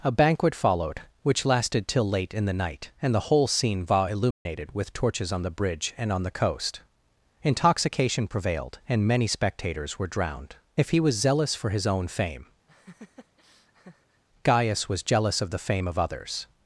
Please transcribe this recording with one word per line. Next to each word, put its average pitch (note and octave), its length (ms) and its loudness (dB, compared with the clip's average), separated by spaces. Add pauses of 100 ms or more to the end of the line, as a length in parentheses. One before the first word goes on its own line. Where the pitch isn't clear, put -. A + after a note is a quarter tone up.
A C#3 80 0
banquet D#3 440 4
followed, E2+ 460 0 (200)
which - 240 0
lasted B2 420 2
till A2 220 2
late F#2+ 240 -2
in G#2 120 0
the G2 80 0
night, F#2 360 -4 (140)
and C3 100 2
the G#2 140 0
whole D3 180 6
scene G2+ 400 0
va F#2+ 240 4
illuminated G2 640 -4
with G2+ 200 -4
torches G#2+ 380 -2
on F2+ 120 -2
the F2+ 80 -4
bridge E2+ 440 -4
and A2+ 160 -2
on F#2 120 0
the F2+ 80 -4
coast. - 500 -2 (640)
Intoxication C#3 840 2
prevailed E2+ 520 -4 (100)
and A2 160 2
many A#2 220 2
spectators D#2+ 720 -4
were F#2+ 80 -4
drowned. D2+ 480 -4 (200)
If D3 140 2
he E3 100 2
was D3 200 2
zealous C#3 340 2
for - 160 -4
his G2 160 -2
own F#2+ 220 0
fame, D2+ 400 -4 (2000)
Gaius A#2 460 2
was F#2+ 120 0
jealous G#2+ 380 2
of F#2+ 100 -2
the F2+ 160 -6
fame F#2+ 220 0
of E2+ 100 -2
others. - 500 -4 (180)